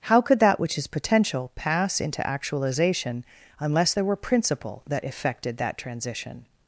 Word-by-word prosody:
How 230 Hz, +1 st, +7 dB
could 270 Hz, +2 st, +4 dB
that 210 Hz, -4 st, +6 dB
which 165 Hz, -1 st, -2 dB
is 140 Hz, -, -4 dB
potential 155 Hz, -, +1 dB
pass 170 Hz, +5 st, 0 dB
into 150 Hz, -1 st, -4 dB
actualization 135 Hz, -1 st, -1 dB, 0.4 s
unless 155 Hz, +3 st, +3 dB
there 200 Hz, -1 st, 0 dB
were 200 Hz, 0 st, 0 dB
principle 200 Hz, -, -1 dB
that 145 Hz, -1 st, -3 dB
effected 125 Hz, -3 st, -4 dB
that -, -, -3 dB
transition? 120 Hz, -1 st, -8 dB
150 Hz, 155 wpm, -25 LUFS, 130-195 Hz, 0.4 s, How